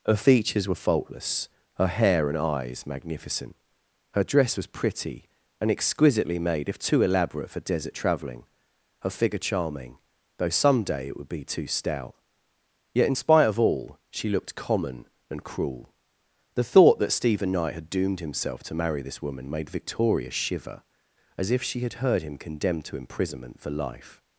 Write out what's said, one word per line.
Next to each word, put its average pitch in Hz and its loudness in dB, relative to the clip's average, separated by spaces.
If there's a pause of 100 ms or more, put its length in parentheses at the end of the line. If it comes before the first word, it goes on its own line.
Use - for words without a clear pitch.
Her 107 6
features 107 4
were 92 2
faultless, - -2 (280)
her 92 2
hair 87 4
and 73 0
eyes 69 -2
magnificent. 71 -8 (600)
Her 101 4
dress 135 2
was 92 -4
pretty, - -6 (320)
and 110 0
exquisitely 110 2
made, 82 0
if 98 -6
too 135 2
elaborate 90 0
for - -8
desert 80 -4
travelling; 76 -2 (580)
her 98 0
figure 104 0
charming, 73 -4 (400)
though 87 0
some 131 4
day 71 -4
it 67 -8
would 71 -12
be 78 -6
too 73 -6
stout; 69 -4 (800)
yet 117 4
in 131 2
spite 151 4
of 104 0
all 73 0 (100)
she - -4
looked - -2
common 73 -2 (240)
and 76 -6
cruel. 65 -6 (600)
The 123 0
thought 165 8
that 104 0
Stephen 104 0
Knight 85 0
had 78 -10
doomed 95 0
himself 71 -6
to 82 -4
marry 78 0
this 65 -10
woman 67 -6
made 78 -4
Victoria 87 -2
shiver, - -6 (540)
as 95 -2
if 127 2
she - -6
had 120 -4
heard 120 0
him 73 -8
condemned 80 -2
to - -10
imprisonment 65 -6
for 73 -8
life. 71 -8 (160)